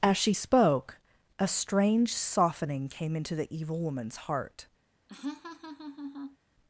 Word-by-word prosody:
As 195 -1 +6
she 210 +1 +4
spoke, 190 - +3 0.4
a 195 - +3
strange 210 +5 +2
softening 165 -7 0
came 160 +3 -5
into 160 +2 -5
the 155 -1 -5
evil 160 0 -6
woman's 130 -8 -5
heart. - - -7
165 Hz, 110 wpm, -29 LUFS, 150-200 Hz, 0.4 s, As